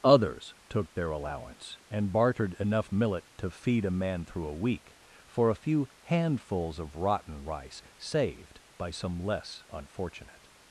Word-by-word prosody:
Others 140 +1 +8
took - - -1
their 85 -3 -1
allowance, 75 -3 -7
and 105 -2 0
bartered 110 -3 +4
enough 105 +1 +2
millet 100 -3 +2
to 95 -5 -4
feed 115 +6 +2
a 95 - +1
man 90 -2 -1
through 85 -1 -6
a 75 - -6
week 115 +6 -2 0.3
for 115 -1 +5
a 110 - +3
few 150 +3 +2
handfuls 110 - +1
of 75 -4 -8
rotten 85 -5 0
rice 75 -5 -8 0.2
saved - - -1 0.2
by - - -4
some 90 -2 -4
less 100 +4 -3
unfortunate. - - -10
95 Hz, 150 wpm, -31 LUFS, 80-115 Hz, 0.3 s, Others